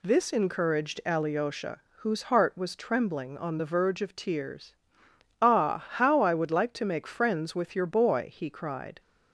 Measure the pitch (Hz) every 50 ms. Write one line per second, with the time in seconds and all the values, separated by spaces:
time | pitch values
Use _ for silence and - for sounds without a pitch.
0 | - 175 247 359 - - 320 233 202 180 - - 175 165 156 151 151 151 - -
1 | - 175 170 156 151 151 147 147 147 147 139 - - - - - _ _ _ -
2 | - 220 220 - - - 254 226 180 - _ 180 185 175 - - - - 226 254
3 | 240 196 165 139 127 127 139 - - 170 160 156 160 147 170 175 185 190 190 -
4 | 208 185 _ - - 202 170 147 135 135 135 147 - - _ _ _ _ _ _
5 | _ _ _ _ _ _ _ _ 226 240 233 196 156 - - - - - - -
6 | 254 269 311 294 220 180 170 160 165 156 160 170 214 240 _ - 226 196 170 151
7 | - - - - 233 240 190 156 160 160 - 175 175 - - 190 180 170 160 220
8 | 240 220 147 123 - - - - 170 143 - - 170 151 135 127 123 - - -
9 | _ _ _ _ _ _